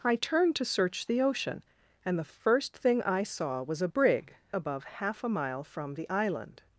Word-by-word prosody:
I 240 -1 +5
turned 320 +7 +3
to 255 - -1
search 190 -6 +1
the 235 +3 +1
ocean, 270 +1 0 0.4
and 180 -2 0
the 165 - -2
first 230 - +1
thing 245 -2 +3
I 195 0 +1
saw 140 -10 -3
was 160 +6 -4
a 180 - +2
brig 275 - +3 0.2
above 145 -8 -4
half 205 +7 -5
a - - 0
mile 140 - -2
from 145 -1 -8
the 160 +2 -8
island. 195 -3 -2
195 Hz, 195 wpm, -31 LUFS, 160-240 Hz, 0.4 s, I